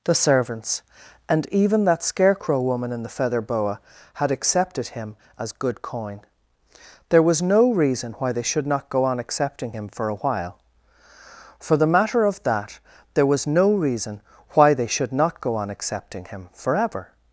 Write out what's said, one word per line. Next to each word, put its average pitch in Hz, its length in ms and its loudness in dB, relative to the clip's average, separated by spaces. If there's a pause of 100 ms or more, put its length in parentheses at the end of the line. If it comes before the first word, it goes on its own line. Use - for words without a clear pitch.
The 170 100 2
servants, 123 640 0 (480)
and 156 220 2
even 202 340 2
that 170 160 2
scarecrow 190 580 0
woman 123 320 -2
in 120 120 -6
the 107 120 -12
feather 120 240 0
boa 107 400 -2 (360)
had 143 160 -2
accepted 135 560 -2
him 107 280 -12 (220)
as 113 140 -6
good - 320 -6
coin; 104 380 -10 (880)
there 165 120 6
was 160 220 2
no 214 280 4
reason 131 420 0
why 127 180 -4
they 120 100 -2
should 139 240 -2
not 143 240 -2
go 131 140 0
on 127 160 0
accepting 127 540 -6
him 107 180 -8
for 110 180 -4
a 107 80 -2
while. 101 420 -4 (1000)
For - 160 0
the 151 120 2
matter 214 360 2
of 202 220 0
that, 107 340 -4 (360)
there 143 120 4
was 139 180 0
no 180 280 2
reason 120 480 -2 (300)
why 151 220 6
they 123 140 0
should 117 240 -2
not 151 300 0
go 117 160 -2
on 101 120 -4
accepting 98 540 -10
him 92 300 -14
forever. 143 580 -4 (220)